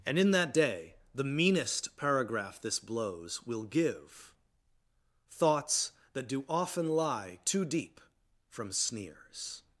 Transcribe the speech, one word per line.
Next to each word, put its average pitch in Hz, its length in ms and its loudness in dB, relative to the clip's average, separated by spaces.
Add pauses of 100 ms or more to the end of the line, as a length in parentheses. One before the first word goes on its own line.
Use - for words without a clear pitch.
And 139 120 0
in 190 140 6
that 175 220 4
day 104 420 2 (180)
The 135 100 -2
meanest 151 720 2
paragraph 113 640 0
this 110 180 -4
blows 98 640 -6
will 113 200 -4
give 131 720 -2 (960)
Thoughts - 640 2 (220)
that 127 140 -8
do 135 200 -4
often 170 420 0
lie 127 560 0
too 190 200 2
deep 143 360 -4 (480)
from 104 220 -8
sneers. - 920 -6 (160)